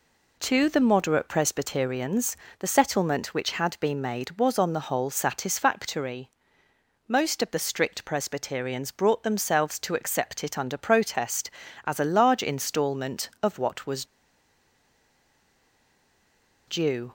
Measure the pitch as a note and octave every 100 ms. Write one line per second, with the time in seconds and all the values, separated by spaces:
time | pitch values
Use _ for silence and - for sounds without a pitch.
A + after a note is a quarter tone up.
0 | _ _ _ _ - B3+ D4+ D4 A#3+ G3+
1 | E3 D#3 - D#3 D3+ - C#3 C#3+ C3 B2+
2 | B2+ G#3+ A#3+ - - - - - C4+ G#3
3 | E3+ C#3+ - D#3+ - - E3+ - D3+ C#3
4 | C3 A#2+ B2+ F3 B3+ A#3+ F3 D#3+ - B2+
5 | C3 - C3+ - F#3+ - C4 - - D#3+
6 | C3 B2 C3 _ _ _ _ _ _ _
7 | - B3 D#4+ - A#3 D#3+ - - E3+ -
8 | - D3 - C#3+ - C3 B2+ B2+ C3+ -
9 | G3 A3 A3+ G#3 - D#3 D3+ - - E3
10 | - - - - D3 - C3 C#3+ - A3+
11 | A3 - A#2+ - - - - - - D3
12 | D3+ F#3+ B3 B3+ - C#3 - D#3 C#3+ C3+
13 | C3 C#3 - _ G#3 - B2+ - - C3+
14 | - _ _ _ _ _ _ _ _ _
15 | _ _ _ _ _ _ _ _ _ _
16 | _ _ _ _ _ _ _ - D#3 B2
17 | A#2+